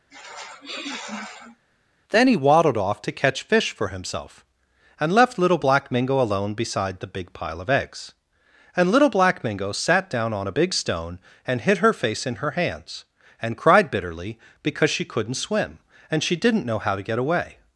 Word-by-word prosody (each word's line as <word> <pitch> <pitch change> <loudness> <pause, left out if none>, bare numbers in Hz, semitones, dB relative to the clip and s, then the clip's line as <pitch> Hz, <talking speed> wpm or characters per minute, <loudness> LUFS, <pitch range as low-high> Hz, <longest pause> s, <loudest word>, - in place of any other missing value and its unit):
Then 255 - +6
he 240 - +5
waddled 150 -2 +5
off 105 0 -2
to 160 - -5
catch 135 -1 0
fish 220 -1 +2
for - - -5
himself, 95 -2 -10 0.6
and 155 +4 0
left 250 0 +5
Little 180 -1 +3
Black 140 -1 +2
Mingo 130 +2 0
alone 105 -3 -1
beside 95 -4 -4
the - - -9
big 95 -1 -11
pile - - -9
of - - -13
eggs. - - -2 0.6
And 180 +1 +3
Little 285 +2 +6
Black 185 -5 +2
Mingo 100 -1 -5
sat 185 - +2
down 115 -3 -3
on 100 -1 -5
a - - -6
big 170 - 0
stone 85 - -3 0.3
and 125 -1 -2
hid 205 +2 +2
her 225 0 +5
face 110 - -4
in 125 -2 -4
her 150 0 -4
hands, 175 -2 -5 0.4
and 115 -1 -6
cried 200 +6 +6
bitterly, 90 +6 -7 0.2
because 155 0 +1
she 180 +4 -1
couldn't 125 -5 -5
swim, 205 +11 -3 0.3
and 155 -1 0
she 180 - +1
didn't 215 - +1
know 110 -2 -2
how 100 -1 -2
to 100 - -8
get 115 +3 -4
away. 165 +8 -2
135 Hz, 180 wpm, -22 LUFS, -, 0.6 s, Then